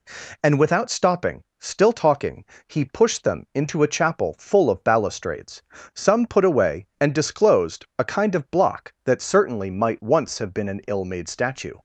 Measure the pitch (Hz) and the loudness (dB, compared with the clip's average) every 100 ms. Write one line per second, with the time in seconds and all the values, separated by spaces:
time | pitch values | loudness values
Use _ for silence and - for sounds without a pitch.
0 | - - - - 151 143 151 175 - - | -20 -20 -18 -2 0 4 2 2 -2 0
1 | 185 175 90 65 _ _ - - 208 226 | 0 0 -4 -6 _ _ -16 2 2 4
2 | 156 139 92 64 - - _ 156 135 - | 2 2 -4 -8 -20 -20 _ -6 -6 2
3 | 226 - - 87 - 135 151 160 147 - | 0 2 -4 -4 -6 -4 -4 0 0 2
4 | 160 - 90 - - 202 143 95 - 113 | -2 0 -4 -4 0 2 2 0 2 2
5 | 101 - 87 73 - - _ - - - | 0 -6 -8 -8 -12 -20 _ -20 -20 -2
6 | - 226 233 208 185 131 90 78 - _ | 0 2 2 2 4 4 0 -2 -12 _
7 | 143 147 147 - 214 120 82 - - - | 0 0 -4 2 4 4 2 -8 -12 -6
8 | 123 - 214 180 - 170 180 - - _ | -4 -2 -2 -2 -2 0 0 -2 -16 _
9 | - 123 - 196 196 113 95 92 113 - | -2 -2 2 2 2 -4 -6 -2 -2 -2
10 | 107 156 120 - 107 101 101 98 - 104 | 0 0 0 -8 -6 -4 -6 -6 -6 -6
11 | 92 90 90 - 123 135 80 - | -4 -8 -8 -6 -6 -6 -14 -12